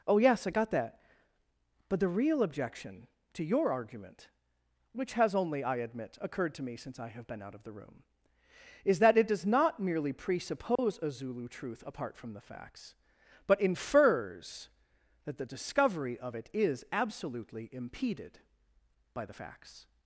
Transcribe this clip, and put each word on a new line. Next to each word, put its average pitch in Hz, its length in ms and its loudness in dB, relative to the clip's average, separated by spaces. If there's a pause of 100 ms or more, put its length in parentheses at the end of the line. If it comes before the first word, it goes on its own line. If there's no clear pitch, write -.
"Oh, 202 100 6
yes, 233 300 6
I 180 40 0
got 220 200 0
that. 120 280 -2 (880)
But 190 100 0
the 196 80 2
real 262 340 2
objection 123 640 -4 (260)
to 180 100 -4
your 226 280 2
argument, 113 580 -8 (640)
which 254 200 -6
has 220 220 4
only, 160 280 0
I 127 140 0
admit, 117 440 -8
occurred 180 340 -4
to - 80 -8
me 120 120 -8
since 131 240 -14
I 117 100 -8
have 113 180 -14
been 110 140 -10
out 101 140 -12
of 107 80 -20
the 113 80 -12
room, 101 320 -18 (800)
is 190 160 4
that 220 180 10
it 220 100 6
does 208 180 0
not 262 340 4
merely 160 340 0
presuppose 190 840 -2
a 151 120 -2
Zulu 123 360 -8
truth 120 380 -10
apart 135 320 -8
from 117 160 -12
the 101 80 -12
facts, - 540 -16 (500)
but 202 160 4
infers 180 1080 2 (560)
that 147 120 -8
the 135 80 -4
discovery 139 720 0
of 123 180 -10
it 113 200 -10
is 180 400 0
absolutely 120 800 -6
impeded 123 680 -6 (720)
by 117 120 -6
the 95 80 -14
facts." - 560 -16 (180)